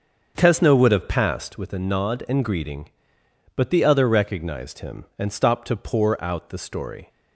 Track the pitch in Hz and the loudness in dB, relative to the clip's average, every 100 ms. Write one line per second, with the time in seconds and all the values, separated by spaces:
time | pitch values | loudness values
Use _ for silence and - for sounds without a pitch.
0 | _ _ _ - 175 - 160 135 123 101 | _ _ _ 2 2 6 6 6 6 4
1 | - - 101 60 - - 92 92 95 95 | 0 -2 -2 -4 -10 -12 -8 -6 -2 -2
2 | 101 123 - 139 110 90 71 71 76 _ | -2 -6 -2 -2 0 -4 -4 -10 -14 _
3 | _ _ _ _ _ - 127 175 151 135 | _ _ _ _ _ -4 0 2 4 4
4 | 127 110 101 90 82 69 67 - 76 52 | 4 2 2 -4 -6 -6 -10 -10 -12 -12
5 | - - 104 - 120 120 - 117 - 117 | -16 -6 -6 0 0 0 -4 -8 -2 0
6 | 107 110 87 85 _ 92 - 90 64 52 | 0 0 -4 -6 _ -12 -8 -8 -8 -12
7 | - _ _ | -18 _ _